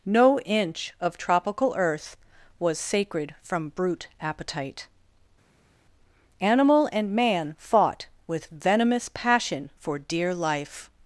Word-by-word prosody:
No 245 +7 +6
inch 205 -8 -2
of 175 -1 -2
tropical 205 +10 +1
earth 160 -5 -2 0.4
was 165 -2 -1
sacred 165 -8 -2
from 165 -4 -4
brute 180 +2 -3
appetite. 150 -3 -7 1.5
Animal 275 +8 +5
and 210 -1 -1
man 190 -9 +1
fought 205 -7 +2 0.2
with 160 -2 -5
venomous 230 +10 +2
passion 240 - +1
for 150 -2 -6
dear 165 +5 -2
life. 150 -4 -4
180 Hz, 110 wpm, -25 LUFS, 155-215 Hz, 1.5 s, No